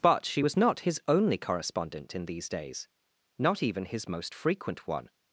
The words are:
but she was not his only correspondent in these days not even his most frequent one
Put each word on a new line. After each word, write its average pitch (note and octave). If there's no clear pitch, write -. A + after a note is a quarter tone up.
but E3+
she -
was D3
not -
his E3
only E3
correspondent E2
in F2+
these E2+
days D2
not F3
even F#2+
his A2
most E2+
frequent D#3+
one D2